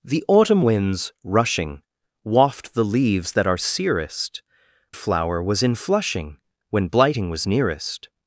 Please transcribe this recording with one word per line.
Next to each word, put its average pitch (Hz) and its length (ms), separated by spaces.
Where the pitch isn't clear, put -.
The 139 240
autumn 202 380
winds 98 480
rushing 90 560
Waft 123 500
the 117 120
leaves 104 480
that 98 140
are 90 100
searest, - 840
Flower 85 500
was 98 200
in 123 140
flushing 92 640
When 98 180
blighting 120 420
was 82 160
nearest. 101 640